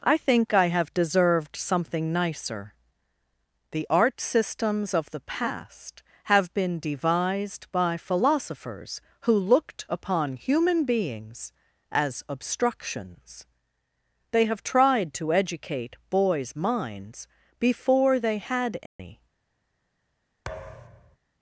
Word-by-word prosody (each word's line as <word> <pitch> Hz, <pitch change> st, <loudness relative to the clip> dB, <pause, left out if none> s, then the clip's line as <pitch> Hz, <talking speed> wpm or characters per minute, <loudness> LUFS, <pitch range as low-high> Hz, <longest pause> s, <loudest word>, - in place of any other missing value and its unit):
I 295 Hz, -, +5 dB
think 240 Hz, -7 st, +2 dB
I 190 Hz, -4 st, +5 dB
have 170 Hz, -2 st, -1 dB
deserved 170 Hz, -2 st, +2 dB
something 165 Hz, -3 st, -2 dB
nicer. 145 Hz, -, -3 dB, 1.0 s
The 155 Hz, 0 st, -4 dB
art 215 Hz, +11 st, +3 dB
systems 210 Hz, -3 st, -1 dB
of 160 Hz, -3 st, -1 dB
the 150 Hz, -, -7 dB
past -, -, -7 dB, 0.2 s
have 200 Hz, -3 st, +4 dB
been 180 Hz, -4 st, -1 dB
devised 175 Hz, +7 st, -1 dB
by 180 Hz, -2 st, +1 dB
philosophers 255 Hz, -, -2 dB, 0.2 s
who 230 Hz, -, +3 dB
looked 215 Hz, +8 st, +2 dB
upon 155 Hz, -8 st, -2 dB
human 325 Hz, -, +2 dB
beings 120 Hz, -, -4 dB, 0.4 s
as 145 Hz, -4 st, -1 dB
obstructions. 140 Hz, -, -5 dB, 0.9 s
They 230 Hz, 0 st, +5 dB
have 225 Hz, -2 st, -3 dB
tried 255 Hz, -, +4 dB
to 160 Hz, +2 st, -2 dB
educate 160 Hz, -9 st, -2 dB
boys' 180 Hz, -9 st, +1 dB
minds 125 Hz, -, -4 dB, 0.3 s
before 260 Hz, +2 st, +3 dB
they 220 Hz, -3 st, -1 dB
had 250 Hz, +1 st, -3 dB
any. 90 Hz, -8 st, -19 dB
180 Hz, 100 wpm, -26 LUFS, 155-230 Hz, 1.0 s, I